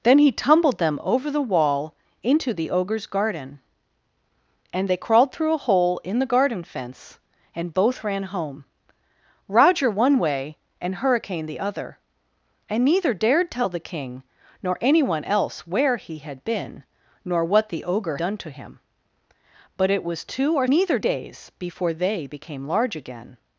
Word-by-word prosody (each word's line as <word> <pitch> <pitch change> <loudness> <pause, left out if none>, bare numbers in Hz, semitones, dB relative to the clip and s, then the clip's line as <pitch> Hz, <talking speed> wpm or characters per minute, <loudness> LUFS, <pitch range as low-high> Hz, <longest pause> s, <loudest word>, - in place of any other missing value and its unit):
Then 255 +5 +8
he 290 -1 +7
tumbled 300 +3 +4
them 155 -4 0
over 265 +4 0
the 295 0 0
wall 155 - +1 0.3
into 265 -1 +2
the 165 -4 -4
ogre's 195 +4 -1
garden. 165 -10 -3 1.1
And 190 +2 -1
they 185 - +2
crawled 235 +7 +4
through 315 0 0
a 315 - -2
hole 180 -5 +3
in 200 +7 -2
the 265 - +2
garden 250 -6 +2
fence 130 -5 -11 0.3
and 170 0 -6
both 220 +8 +1
ran 195 -2 -2
home, 160 -8 -6 0.8
Roger 330 -8 +6
one 240 +7 +4
way 150 - -2 0.2
and 180 +2 -4
Hurricane 220 -10 -1
the 155 - -8
other, 200 +1 -6 0.7
and 225 +4 +1
neither 330 -2 +3
dared 270 - +2
tell 245 -4 -1
the 175 -2 -6
king 135 -7 -8 0.4
nor 180 -1 -1
anyone 260 - +3
else 205 -3 -1
where 250 +8 +2
he 160 -6 -11
had 140 -2 -12
been, 230 - -4 0.4
nor 175 -2 0
what 210 +6 +3
the 165 -6 -6
ogre 180 -5 -2
done 180 +7 -3
to 165 - -10
him. 135 - -15 1.0
But 190 0 +2
it 200 - +1
was 170 -1 -5
two 285 +5 -1
or 260 -2 +2
neither 345 +6 +3
days - - -4
before 175 -1 -3
they 180 0 -2
became 140 -1 -10
large 220 +6 0
again. 125 -4 -12
195 Hz, 165 wpm, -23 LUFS, 165-250 Hz, 1.1 s, Then